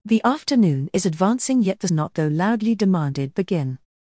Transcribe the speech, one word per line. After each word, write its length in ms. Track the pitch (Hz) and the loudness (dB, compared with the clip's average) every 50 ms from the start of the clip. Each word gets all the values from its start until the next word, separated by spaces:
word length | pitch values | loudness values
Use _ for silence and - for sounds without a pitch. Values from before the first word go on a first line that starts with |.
| _ | _
The 180 | 214 226 214 - | 2 0 2 2
afternoon 640 | 233 277 311 - - 285 240 208 165 143 135 139 165 - | 0 -2 -2 -4 0 2 4 4 4 2 0 -4 -2 -4
is 120 | 196 - | -2 -2
advancing, 560 | 190 156 160 185 202 240 254 - - 262 254 | -2 0 2 0 0 2 0 -2 0 0 2
yet 200 | 214 190 - _ | 2 0 -2 _
the 60 | - 185 | -2 0
not, 260 | 170 156 151 - _ | 0 0 0 -2 _
though 140 | - 156 151 | -2 -2 0
loudly 440 | 151 160 180 214 233 220 214 226 | 0 0 0 0 0 0 0 -2
demanded, 600 | 226 196 214 196 185 170 151 139 139 143 139 139 _ | 0 2 2 2 2 2 0 -2 -2 -4 -6 -4 _
begin. 440 | - 190 - 190 165 139 131 131 - _ _ _ _ | -6 -4 -2 -2 -2 -2 -4 -6 -8 _ _ _ _